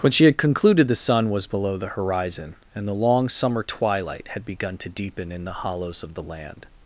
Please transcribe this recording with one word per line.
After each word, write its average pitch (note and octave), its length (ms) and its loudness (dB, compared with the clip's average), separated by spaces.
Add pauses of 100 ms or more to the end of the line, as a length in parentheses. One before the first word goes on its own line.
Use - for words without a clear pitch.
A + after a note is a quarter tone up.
When C#3 100 4
she D#3+ 140 8
had D3+ 100 8
concluded D#3 520 4
the A#2+ 80 2
sun A2+ 340 2
was G2+ 160 0
below G2 320 -2
the F#2+ 120 -6
horizon F#2 640 -4 (200)
and G2+ 120 -6
the G2+ 60 -4
long B2 360 2
summer A#2+ 320 0
twilight G2 720 -2
had G#2+ 100 -8
begun F#2+ 340 -8
to - 120 -8
deepen F#2 420 -8
in F2 140 -8
the F#2 60 -8
hollows F2+ 500 -6
of E2 140 -12
the E2+ 80 -8
land. D#2 420 -14 (200)